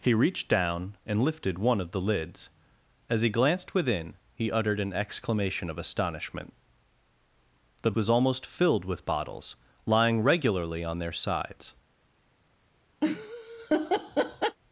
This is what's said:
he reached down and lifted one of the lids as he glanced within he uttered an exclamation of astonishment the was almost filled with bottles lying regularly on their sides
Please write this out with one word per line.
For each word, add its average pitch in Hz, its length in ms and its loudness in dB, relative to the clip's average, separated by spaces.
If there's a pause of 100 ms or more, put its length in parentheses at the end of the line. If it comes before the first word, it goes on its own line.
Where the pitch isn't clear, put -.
he 123 140 4
reached 147 340 2
down 90 560 0
and 107 160 0
lifted 117 380 0
one 113 200 2
of 87 120 -4
the 98 100 -2
lids 90 480 -2 (600)
as 113 120 2
he 117 80 4
glanced 131 460 2
within 107 400 0 (180)
he 113 180 -2
uttered 107 280 2
an 98 140 -2
exclamation 101 760 -2
of 80 80 -6
astonishment 82 760 -4 (1300)
the 113 100 2
was 104 140 2
almost 123 380 2
filled 131 400 0
with 92 200 -6
bottles 76 520 -4 (280)
lying 113 360 4
regularly 95 640 2
on 82 140 -2
their 85 140 -4
sides - 600 -4 (3000)